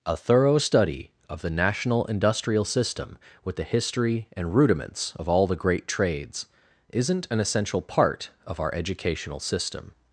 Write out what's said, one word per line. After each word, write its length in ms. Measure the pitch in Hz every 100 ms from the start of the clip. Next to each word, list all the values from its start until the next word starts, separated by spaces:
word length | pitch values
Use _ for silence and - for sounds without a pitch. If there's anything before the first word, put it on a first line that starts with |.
A 140 | - 82
thorough 400 | - 123 139 147
study 540 | - 127 92 67 - _ -
of 140 | 80
the 80 | 85
National 540 | 80 95 107 127 120
industrial 600 | 110 104 104 107 - 107
system, 540 | 104 127 117 - - 85 - -
with 120 | 95
the 80 | 90
history 640 | 78 120 - 127 117 117 110
and 220 | - 85
rudiments 580 | 104 143 80 60 - - -
of 100 | 85
all 180 | 90
the 120 | 95 85
great 320 | 95 90 -
trades, 560 | - 95 73 71 - - _ _ _ _
isn't 380 | 117 127 185 -
an 120 | 110
essential 400 | 104 110 104 95
part 480 | - - 95 - - _ -
of 140 | -
our 120 | 78
educational 680 | 85 82 95 92 80 - 73
system. 500 | - 95 - - - _ _